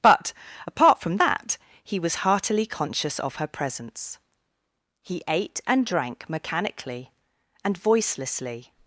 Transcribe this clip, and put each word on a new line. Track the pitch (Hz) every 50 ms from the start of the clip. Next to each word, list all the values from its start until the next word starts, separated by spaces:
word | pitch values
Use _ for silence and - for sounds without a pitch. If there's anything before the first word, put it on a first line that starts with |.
But, | - 226 180 - - - - - - - - - -
apart | - _ - 311 330 - -
from | - 165 170
that, | 208 240 - - - - - - - _ _ - _ _
he | - 208 185
was | 165 170 -
heartily | - - 190 196 196 - - 214 214 220
conscious | - - - 151 151 - - - 151 - -
of | - 135 -
her | - 156
presence. | 151 - - 147 135 - - 120 113 _ - - - - - _ _ _ _ _ _ _ _ _ _ _ _ _ _ _ _
He | _ - 180 175 -
ate | - 156 156 - - _ - _
and | - - 262 247
drank | - 180 160 127 123 120 _ - -
mechanically | 160 160 - - 160 165 196 - - - - 135 123 123 127 - _ _ _ _ _ _ _ _ _ _ -
and | 202 196
voicelessly. | 170 - 214 226 226 214 - - - 135 123 - - 131 123 120 117 123 _ _ _ _